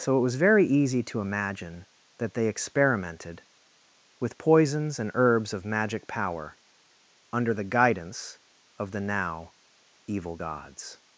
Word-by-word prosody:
So 135 0 +2
it - - +4
was 125 0 +1
very 190 +8 +6
easy 135 -3 +2
to 115 - -6
imagine 100 -4 -5 0.3
that 115 -2 -5
they 115 -2 0
experimented 95 - -1 0.8
with - - -5
poisons 150 -2 +4
and 110 -3 -5
herbs 115 -3 +3
of 100 - -6
magic 110 +1 -3
power 85 -8 -6 0.7
under 120 -1 0
the 105 -1 -5
guidance 100 -4 0 0.4
of 100 -2 -7
the 105 - -4
now 95 -5 -4 0.6
evil 90 -5 -6
gods. 75 -5 -11
110 Hz, 135 wpm, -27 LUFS, 90-125 Hz, 0.8 s, very